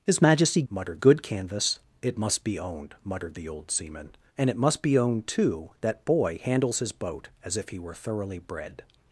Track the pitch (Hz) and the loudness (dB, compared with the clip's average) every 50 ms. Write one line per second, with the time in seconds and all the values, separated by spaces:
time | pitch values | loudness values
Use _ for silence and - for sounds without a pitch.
0 | _ - 180 - - 151 160 147 165 - - 175 139 - 101 95 92 - 82 76 | _ 2 4 6 8 6 8 6 4 2 2 0 0 0 -6 -6 -6 -6 -8 6
1 | - 135 147 156 - - 113 98 95 90 101 104 - - - - _ _ _ _ | 8 8 8 8 4 -6 -6 -6 -4 -6 -4 -2 -2 -2 -4 -4 _ _ _ _
2 | - 127 120 107 107 104 - - _ 113 101 82 82 90 85 76 73 71 - _ | -4 -4 -2 0 -2 -2 -2 -2 _ -4 -4 -4 -6 -8 -8 -10 -12 -14 -18 _
3 | _ 98 95 87 85 82 78 87 80 80 78 76 76 - - - 85 78 78 78 | _ -8 -8 -6 -8 -10 -10 -10 -10 -10 -10 -10 -8 -6 -6 -6 -6 -8 -12 -14
4 | 76 78 - _ _ _ _ - 139 131 104 - 127 151 - - - 151 139 131 | -14 -16 -18 _ _ _ _ 0 0 0 2 4 2 2 2 2 0 2 4 4
5 | 120 120 120 113 110 - - - 214 139 87 80 80 - - _ - 110 110 - | 4 4 0 0 -4 -4 0 2 2 2 0 -2 -8 -14 -12 _ -4 -4 -4 -2
6 | _ - 156 165 113 85 82 82 - 127 127 131 135 123 113 - 127 107 - _ | _ 0 2 2 2 0 -2 -4 -2 0 2 2 2 0 0 -2 -4 -6 -6 _
7 | 104 90 78 69 - - _ _ - 92 85 107 98 - - 92 87 85 82 - | -6 -6 -6 -8 -12 -18 _ _ -10 -8 -6 -6 -6 -8 -10 -10 -10 -12 -14 -10
8 | - 117 110 104 101 98 95 87 85 - 90 78 76 76 135 - - _ _ _ | -8 -6 -4 -4 -4 -6 -8 -10 -10 -10 -10 -10 -10 -10 -14 -18 -20 _ _ _
9 | _ _ | _ _